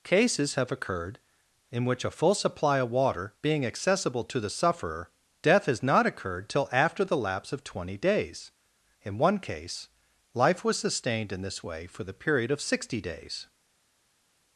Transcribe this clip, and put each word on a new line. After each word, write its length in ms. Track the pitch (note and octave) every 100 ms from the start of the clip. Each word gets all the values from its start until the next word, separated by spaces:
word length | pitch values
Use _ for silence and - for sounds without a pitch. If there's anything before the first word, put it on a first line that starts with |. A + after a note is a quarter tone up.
Cases 520 | - F#3 A#3+ - C#3+
have 160 | - B2
occurred, 480 | A2 - F2+ E2+ B2 _ _ _ _ _
in 140 | A#2+
which 180 | B2 B2
a 80 | G#2
full 220 | - D#3+
supply 460 | G3+ F3 - D3 C3+
of 100 | B2
water 460 | B2 C3 E2+ G2 _
being 240 | D3+ D3+
accessible 580 | A#2+ - - F#3+ D#3+ B2
to 140 | - B2+
the 100 | G2+
sufferer, 640 | - F3 E3 F2 D#2+ F2 _ _ _
death 260 | D3 G3 D#3+
has 160 | A#2
not 220 | B2+ F3
occurred 440 | A3+ - G2 F2+ G#2
till 180 | D3 C3
after 340 | B2+ D#3+ -
the 100 | F#3+
lapse 380 | E3 G#2 F#2+ -
of 100 | C#3+
twenty 340 | - G#2 F2 G2+
days. 540 | F3 G3+ E2 - - _ _ _ _ _
In 140 | G#2+ G2+
one 220 | D#3+ G3+
case, 500 | - D#2+ E2+ - - _ _ _ _
life 320 | A2+ C#3 F3+
was 120 | A3+ G#3+
sustained 540 | G3 - C3 A2+ G#2
in 100 | F#2
this 220 | F#2+ -
way 240 | G#2 D#2+
for 180 | F2 -
the 100 | F#2+
period 360 | - - C#3+ A2+
of 120 | C#3+
sixty 400 | - B3 - A2+
days. 460 | F2+ D#2 - - - _ _ _ _ _ _ _ _ _ _